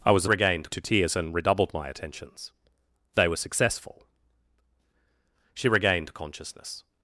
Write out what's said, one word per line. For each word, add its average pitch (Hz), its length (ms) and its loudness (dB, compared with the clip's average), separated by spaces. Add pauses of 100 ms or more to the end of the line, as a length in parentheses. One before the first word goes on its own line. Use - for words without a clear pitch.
I - 80 4
was 95 140 4
regained 95 460 2
to - 80 -8
tears 95 360 0
and 82 180 -4
redoubled 95 380 0
my 76 160 -6
attentions. - 640 -14 (640)
They 90 140 4
were 82 80 0
successful. - 720 -4 (1500)
She - 140 -2
regained 95 460 2
consciousness. - 720 -14 (200)